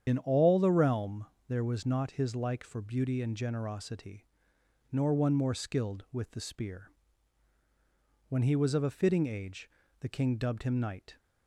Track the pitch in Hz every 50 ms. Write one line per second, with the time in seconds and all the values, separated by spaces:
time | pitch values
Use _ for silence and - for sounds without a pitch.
0 | _ 131 123 131 - 131 131 143 156 170 180 190 190 190 180 170 151 135 123 110
1 | 104 98 101 104 107 - _ _ _ - 127 120 117 117 120 107 - 127 127 131
2 | 135 131 - - 135 123 110 123 120 123 127 123 - - - 120 104 104 117 127
3 | 131 127 127 127 120 117 113 104 123 120 117 117 110 107 104 101 - - 117 104
4 | - 101 101 101 _ _ _ _ _ _ _ _ _ _ _ _ _ _ - 135
5 | 143 147 147 143 147 143 143 139 135 131 120 - - - - 139 117 104 98 95
6 | - _ - 123 110 _ - 117 - - - - 113 101 92 95 98 - _ _
7 | _ _ _ _ _ _ _ _ _ _ _ _ _ _ _ _ _ _ _ _
8 | _ _ _ _ _ _ 131 131 120 135 147 139 147 135 131 151 143 139 - -
9 | - 190 185 175 156 127 110 101 98 95 98 - - _ _ _ _ _ _ _
10 | - 123 - - 139 127 123 110 123 123 117 110 - 131 123 123 117 107 95 92
11 | _ - - _ _ _ _ _ _